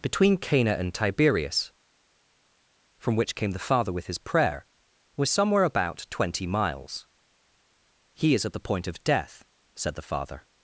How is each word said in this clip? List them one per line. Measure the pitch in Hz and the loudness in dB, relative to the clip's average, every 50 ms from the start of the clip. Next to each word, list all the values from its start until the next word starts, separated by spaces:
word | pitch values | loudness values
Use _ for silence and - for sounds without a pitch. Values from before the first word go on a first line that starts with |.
Between | - 117 - - 190 202 196 | -4 -4 2 4 4 4 4
Cana | 180 - - 151 135 117 110 | 2 0 2 2 4 4 2
and | 98 - 92 90 - | 2 0 -2 -4 -2
Tiberias, | - 110 101 101 - 151 151 113 87 73 69 - - - - _ _ _ _ _ _ _ _ _ _ _ _ _ _ _ _ _ _ _ _ _ _ _ _ _ _ | 0 -2 0 2 4 4 4 4 2 -2 -2 -4 -4 -6 -6 _ _ _ _ _ _ _ _ _ _ _ _ _ _ _ _ _ _ _ _ _ _ _ _ _ _
from | - 127 113 | -2 0 2
which | 110 - - - | 2 0 -2 -2
came | - 107 101 | -4 -2 -2
the | 90 92 | -2 -4
father | - - 135 123 113 98 | -2 0 0 2 2 0
with | 87 90 - | -4 -4 -6
his | - 90 - | -6 -10 -10
prayer, | _ - - 165 143 90 71 69 - _ _ _ _ _ _ _ _ _ _ | _ -2 0 2 2 2 -2 -6 -12 _ _ _ _ _ _ _ _ _ _
was | - 139 - | -4 -2 0
somewhere | - - 202 214 202 202 190 | 0 0 2 2 4 2 2
about | 160 - 104 90 87 80 - - _ | 2 2 0 -2 -2 -4 -10 -14 _
twenty | - - 104 87 82 - 95 | -4 -2 -2 -2 -2 -4 -4
miles. | 87 95 107 104 87 69 69 65 - - - - _ _ _ _ _ _ _ _ _ _ _ _ _ _ _ _ _ _ _ _ _ | -2 0 0 0 0 -2 -6 -12 -14 -14 -16 -16 _ _ _ _ _ _ _ _ _ _ _ _ _ _ _ _ _ _ _ _ _
"He | _ - - 160 139 | _ 0 2 4 4
is | 104 - | 2 0
at | 104 | -2
the | - - | -6 -6
point | _ - 104 92 90 92 | _ -2 -2 -2 -2 -6
of | 82 - _ | -8 -4 _
death," | - 143 107 73 - - - - _ _ _ _ _ _ | 0 0 0 0 -6 -16 -20 -20 _ _ _ _ _ _
said | - - 85 73 | -6 -6 -6 -6
the | 76 | -6
father. | - - - 71 69 - 76 69 _ _ _ _ | -8 -6 -4 -4 -4 -6 -10 -14 _ _ _ _